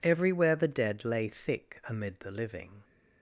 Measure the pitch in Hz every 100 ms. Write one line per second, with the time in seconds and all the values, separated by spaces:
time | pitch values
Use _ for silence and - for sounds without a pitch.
0 | 170 165 185 180 165 156 160 139 110 104
1 | 117 113 107 - - 110 _ - - 110
2 | 101 92 98 101 113 92 82 101 101 _
3 | _ _